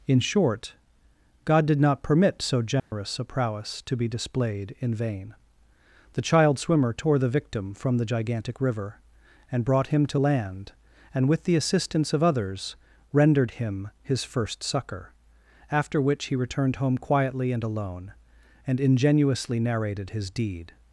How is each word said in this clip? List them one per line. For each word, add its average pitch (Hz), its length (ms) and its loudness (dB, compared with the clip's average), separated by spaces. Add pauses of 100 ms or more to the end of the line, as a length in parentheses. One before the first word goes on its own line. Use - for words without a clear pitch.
In 131 120 6
short, 127 540 0 (720)
God 156 200 4
did 147 140 2
not 143 240 4
permit 165 380 4
so 123 200 0
generous 110 580 -4
a 123 60 -6
prowess 110 580 -6
to - 120 -4
be 117 120 -2
displayed 113 720 -4
in 117 160 -2
vain. 107 400 -8 (800)
The - 80 -4
child 151 380 4
swimmer 139 340 2
tore 151 260 0
the 127 100 0
victim 110 440 -4
from 123 240 -2
the 120 80 0
gigantic 117 540 -4
river, 107 400 -4 (520)
and 123 140 0
brought 131 220 2
him 147 200 4
to 143 120 -2
land, 110 560 -2 (400)
and 131 160 2
with 160 140 2
the 180 120 2
assistance 156 580 0
of 151 100 2
others, 110 540 -2 (360)
rendered 143 380 6
him 101 380 -6 (120)
his 131 220 -4
first - 400 -6
succor; 98 500 -8 (560)
after 147 320 0
which 139 260 0
he 139 80 -2
returned 127 420 0
home 131 200 0
quietly 131 540 0
and 117 120 -2
alone, 101 500 -6 (520)
and 131 140 0
ingenuously 135 800 2
narrated 107 520 -2
his 101 200 -6
deed. 92 420 -6 (200)